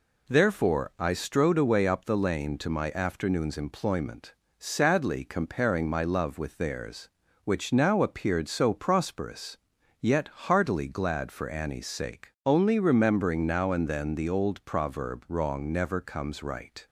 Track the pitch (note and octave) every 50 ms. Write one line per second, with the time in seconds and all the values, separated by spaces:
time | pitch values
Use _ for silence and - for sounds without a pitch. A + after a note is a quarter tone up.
0 | _ _ _ _ _ - B2 D3 F#3+ G#3+ G3 - A#2+ F#2 D#2+ C#2 B1+ - _ -
1 | E2+ E2+ F2+ - - - - C#3 C#3+ E3+ F3+ D#3 D3 A#2 A2+ G#2 G2 F#2 F#2 -
2 | _ - A2 G#2 G2 F#2 E2+ D2+ D2 D2 D2 D2 - E2+ D#2+ D#2 D#2 D#2 - F2+
3 | F#2 F#2 - _ - F#2+ F#2 E2+ D#2 D2+ C#2+ D2+ D2 C#2+ - - - G#2+ F#2+ F2
4 | D2 A#1+ A1+ - - - _ _ _ _ _ _ - - - - D3 D#3 F3+ F#3+
5 | C#3+ G2 D2 C2 C2+ _ - F2+ E2 - - - B2 A#2 F#2 E2 D#2+ D#2 D#2+ E2
6 | E2 E2+ F#2 F#2 E2 D2 C#2 - D2+ C#2+ - _ F2 D2+ C2 B1 A#1 A1 A1 -
7 | - _ _ _ _ _ _ _ _ - G2 F2+ - - B2+ B2 C#3+ F#3 G#3+ G3+
8 | C3+ - _ - - G#2+ F2+ E2 D#2+ - - - C#3 A#2 G2+ - - - F#3 F#3+
9 | - - - - D2 A1+ - - - - - _ _ _ _ _ _ _ _ _
10 | - A2 C3 D3+ - - - - - - F3 G3 G3 - G2 D#2 C#2 C#2 - G2
11 | F#2+ F2 D#2+ C#2+ C2+ A#1+ - - D2+ - D#2+ D#2+ D#2 D2 C#2 B1 - - - -
12 | D2+ A#1+ A#1 - - - _ _ _ C#3 C#3+ E3 F#3+ G#3+ A3+ A3 F#3+ F3 C3 A2+
13 | A2 A2 G#2 G2+ F#2 F2+ D#2+ E2 E2 E2 D#2+ F2 F#2 F#2+ F#2 F2 E2+ D2 D2+ D2
14 | D2+ D2+ D#2 D2+ D#2+ E2 F2+ G2 G2 G#2 F#2 - _ - - E2+ D2+ D2 C#2 D2
15 | C2+ B1 B1 B1 - - E2+ E2+ D#2+ D2 C#2 C#2 C#2+ D2+ E2 F2 F2+ E2 F#2 F2
16 | - - - D#2 C#2+ D2 D2 - - C#2+ C2+ A#1+ - - _ - - _